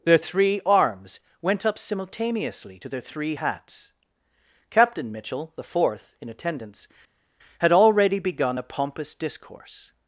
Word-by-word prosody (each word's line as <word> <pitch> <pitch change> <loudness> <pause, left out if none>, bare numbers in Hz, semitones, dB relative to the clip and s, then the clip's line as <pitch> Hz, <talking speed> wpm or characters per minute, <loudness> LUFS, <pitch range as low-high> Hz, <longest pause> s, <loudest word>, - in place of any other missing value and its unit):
Their 165 0 +8
three 195 +4 +1
arms 100 - +3 0.2
went 195 +2 +1
up 220 -1 +1
simultaneously 210 - -3
to - - -12
their 130 -2 -6
three 155 +4 -5
hats. 150 - -4 0.8
Captain 230 - +4
Mitchell, 110 +9 -7
the - - -10
fourth, 170 - -2
in - - -11
attendance, 115 - -6 0.7
had 170 0 +5
already 200 0 +6
begun 170 -9 -1
a 125 - -5
pompous 140 +3 -4
discourse. 155 -4 -6
170 Hz, 130 wpm, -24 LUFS, 125-200 Hz, 0.8 s, Their